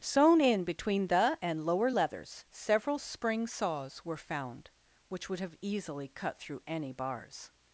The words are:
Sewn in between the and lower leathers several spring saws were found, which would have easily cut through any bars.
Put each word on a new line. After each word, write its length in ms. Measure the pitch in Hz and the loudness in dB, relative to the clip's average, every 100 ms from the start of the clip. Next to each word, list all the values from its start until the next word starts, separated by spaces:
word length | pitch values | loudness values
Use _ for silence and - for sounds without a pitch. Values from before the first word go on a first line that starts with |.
Sewn 380 | - 277 302 330 | 2 6 8 8
in 220 | 269 208 | 6 4
between 460 | 175 170 220 196 185 | 0 -2 0 0 4
the 280 | 180 233 320 | 4 4 2
and 240 | 175 160 | -2 -2
lower 260 | 156 180 247 | 0 2 2
leathers 560 | 233 160 92 - - - | 2 0 -2 -12 -18 -18
several 480 | - - 214 285 285 | -10 0 2 2 -4
spring 480 | - - 233 220 226 | -6 -4 -2 -2 -4
saws 560 | - 190 151 135 - | -2 -2 -2 -6 -10
were 140 | 170 156 | -8 -8
found, 520 | - 151 127 127 - _ _ _ _ | -6 -6 -6 -10 -18 _ _ _ _
which 220 | 185 - | -10 -6
would 100 | 180 | -6
have 180 | 185 160 | -6 -6
easily 480 | 202 208 175 143 139 | -4 -4 -4 -8 -8
cut 280 | - 170 - | -6 -8 -8
through 240 | - 143 - | -12 -12 -6
any 240 | 160 139 | -6 -6
bars. 600 | 127 131 120 95 - - _ _ | -6 -6 -6 -10 -18 -20 _ _